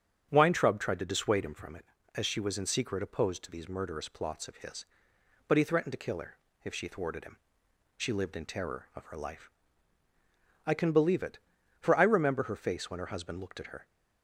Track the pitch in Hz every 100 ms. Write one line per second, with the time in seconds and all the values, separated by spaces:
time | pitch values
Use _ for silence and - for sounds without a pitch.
0 | _ _ _ 143 160 175 120 107 - 92
1 | 92 98 - 101 80 76 78 82 - _
2 | _ - 104 117 101 98 95 - 120 95
3 | 101 - 104 87 - 85 80 95 95 78
4 | - - 82 78 - - 80 - - _
5 | _ _ _ _ - 151 147 165 143 -
6 | - 90 - - _ _ 98 - 90 -
7 | 85 78 - - _ _ _ _ _ _
8 | - 101 92 85 76 104 87 65 - 76
9 | - 80 71 78 - _ _ _ _ _
10 | _ _ _ _ _ _ - 156 170 156
11 | 156 185 80 - _ _ _ _ - 143
12 | 196 208 143 131 120 101 - 87 - 87
13 | 90 92 87 87 95 - - - - _
14 | _ _